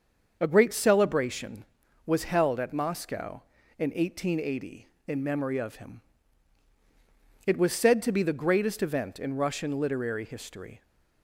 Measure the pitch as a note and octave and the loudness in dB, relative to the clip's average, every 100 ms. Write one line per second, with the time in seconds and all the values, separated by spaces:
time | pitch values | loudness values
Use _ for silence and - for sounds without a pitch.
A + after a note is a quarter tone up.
0 | _ _ _ _ D#3+ F3+ A#3 - A3 G3+ | _ _ _ _ 4 6 6 4 4 6
1 | F#3+ D3+ B2+ - G#2 G#2 - _ _ _ | 4 2 -2 -6 -10 -14 -18 _ _ _
2 | - D#3+ - F3 D#3 A#2+ B2 D3 D3+ F3 | 0 0 2 4 4 2 -2 -2 -2 -4
3 | - B2 - B2 _ _ _ - D3+ - | -8 -8 -8 -12 _ _ _ -4 -4 0
4 | E3+ - F#3 E3 C#3+ C3+ G2+ - - _ | -4 -2 -2 0 -2 -4 -8 -16 -20 _
5 | - C#3+ C#3 D3 C3+ C3 A2 - - A#2 | -6 -4 -2 -2 -2 -2 -4 -10 -18 -18
6 | _ _ _ _ _ _ _ _ _ _ | _ _ _ _ _ _ _ _ _ _
7 | _ _ _ _ - F3+ F3 - A#3 A#3 | _ _ _ _ -2 2 2 4 4 4
8 | A#3+ G3 E3 D3 D#3 F#3 G#3 - D#3+ C#3+ | 2 0 0 0 2 2 0 -2 -2 -2
9 | F#2+ - C3+ C3+ C#3+ - D3+ C#3 C#3+ C3 | -4 -6 -6 -2 -2 -2 -4 -2 -2 -2
10 | A#2+ A2 A2 A#2+ - G2+ G2+ A2 _ _ | -2 -4 -6 -12 -14 -14 -16 -18 _ _
11 | _ _ | _ _